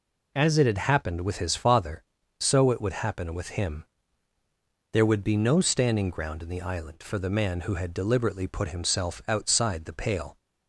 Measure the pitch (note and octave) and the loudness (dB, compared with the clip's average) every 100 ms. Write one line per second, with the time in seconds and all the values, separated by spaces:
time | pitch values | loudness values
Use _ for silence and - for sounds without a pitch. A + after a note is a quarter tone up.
0 | _ _ _ C#3 D#3 D#3 B2+ G2 - C#3 | _ _ _ 0 4 6 4 4 2 2
1 | - E2+ F2+ - E2 - A#2+ B2 D#2+ D#2 | 2 -2 -4 -4 -4 0 4 4 2 -12
2 | _ _ _ _ - C3+ C3 A#2 G2+ - | _ _ _ _ 2 4 4 2 -2 -2
3 | A2 - E2+ E2+ - - F#2+ D#2 - _ | -6 -4 -6 -6 -6 -4 -2 -4 -12 _
4 | _ _ _ _ _ _ _ _ _ A2+ | _ _ _ _ _ _ _ _ _ 2
5 | A2 G#2+ G2+ G#2 A2 E3+ F#3 - B2 G#2+ | 4 2 2 2 4 4 2 2 2 2
6 | F#2+ E2 D#2 D#2+ E2 F2+ F2+ F2+ D2 D#2 | -2 -4 -8 -8 -8 -8 -6 -6 -8 -16
7 | - G#2 F#2 G#2 G#2 F2 E2+ F2 F2 F2 | -8 -4 -2 0 0 -2 -4 -4 -4 -4
8 | G2 B2 A#2 F#2+ F#2 - F#2 F2+ E2+ - | 0 0 0 -2 -6 -4 -4 -4 -2 -2
9 | F2 - - G#2+ - - A2+ E2 D#2+ E2 | -4 -6 -4 -2 0 0 0 -2 -10 -6
10 | - F#2 C#2+ - _ _ | -4 -4 -6 -16 _ _